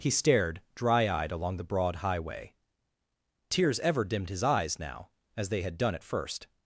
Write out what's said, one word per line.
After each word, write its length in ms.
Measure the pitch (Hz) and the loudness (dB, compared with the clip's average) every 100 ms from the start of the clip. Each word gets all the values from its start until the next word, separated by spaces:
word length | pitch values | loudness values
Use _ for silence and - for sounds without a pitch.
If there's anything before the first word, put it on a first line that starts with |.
He 80 | 139 | 0
stared 520 | - 156 123 87 82 _ | 2 6 4 4 -4 _
dry 340 | - 120 117 107 | -2 2 4 4
eyed 240 | 82 78 | 0 -2
along 260 | 85 87 92 | -2 -4 -4
the 60 | |
broad 340 | 87 98 90 87 | -2 0 0 0
highway. 580 | 98 90 80 55 - _ _ _ _ _ _ _ _ _ _ | -2 -2 -4 -10 -14 _ _ _ _ _ _ _ _ _ _
Tears 300 | - 175 123 | 2 2 2
ever 220 | 170 147 | 0 0
dimmed 260 | 98 104 90 | 0 -2 -2
his 120 | 95 | 0
eyes 380 | 120 123 80 - | 2 2 0 -4
now, 320 | 76 60 - _ _ - | -8 -10 -14 _ _ -8
as 120 | 98 | -2
they 120 | 104 | -2
had 160 | 90 85 | -2 -2
done 160 | 120 | -2
at 100 | 87 | -2
first. 440 | - 104 67 - - _ | -4 -6 -4 -10 -14 _